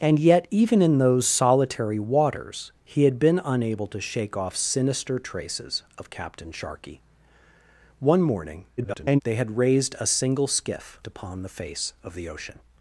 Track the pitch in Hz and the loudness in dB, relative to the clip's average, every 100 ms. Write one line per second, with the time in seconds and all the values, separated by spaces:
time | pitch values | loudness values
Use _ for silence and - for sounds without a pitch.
0 | 156 151 165 175 - 202 226 220 170 139 | 4 4 6 6 4 2 4 6 6 6
1 | 127 127 120 - 123 131 131 - 110 107 | 4 4 2 2 4 4 2 -2 -4 -4
2 | 107 139 151 92 65 - - _ _ 147 | 0 2 2 -2 -12 -14 -16 _ _ 4
3 | 143 123 151 180 151 127 113 107 104 104 | 4 4 2 2 0 -2 0 -4 -6 -8
4 | - 123 104 101 92 - - 135 131 131 | -6 -6 -6 -6 -6 -4 -2 0 0 -2
5 | - 127 - 92 76 - 69 - _ - | -4 -6 -6 -10 -8 -10 -8 -10 _ -20
6 | - - 82 - 82 - 78 73 - 76 | -16 -10 -12 -12 -14 -10 -10 -10 -16 -20
7 | _ _ _ _ _ _ _ _ _ _ | _ _ _ _ _ _ _ _ _ _
8 | 135 180 165 101 76 82 - - 107 - | 2 4 2 -2 -6 -14 -10 -8 -6 -4
9 | - 143 117 113 113 107 123 135 131 - | 0 2 2 -2 -2 0 4 2 0 -4
10 | 110 - 131 135 139 - - 80 - - | -2 0 -2 0 -2 -2 -4 -8 -12 -18
11 | - - 90 92 92 - 82 71 - _ | -18 -12 -10 -10 -10 -10 -10 -8 -10 _
12 | 95 87 82 76 - - _ _ | -14 -12 -12 -12 -14 -16 _ _